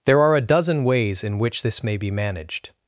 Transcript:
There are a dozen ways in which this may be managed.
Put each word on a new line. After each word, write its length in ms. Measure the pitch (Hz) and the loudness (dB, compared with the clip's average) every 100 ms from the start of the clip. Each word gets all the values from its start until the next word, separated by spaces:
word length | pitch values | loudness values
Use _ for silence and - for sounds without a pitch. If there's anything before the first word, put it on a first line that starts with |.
There 140 | - 143 | 4 4
are 160 | 151 | 4
a 60 | 151 | 2
dozen 420 | 113 160 170 151 | 2 2 2 0
ways 400 | 127 127 107 95 | 0 2 0 -2
in 140 | 107 101 | -4 -2
which 260 | 117 - | -2 -2
this 220 | 117 - | -4 -4
may 140 | 113 104 | -4 -4
be 140 | 101 | -4
managed. 600 | 101 104 90 78 - - _ | -4 -4 -6 -10 -12 -14 _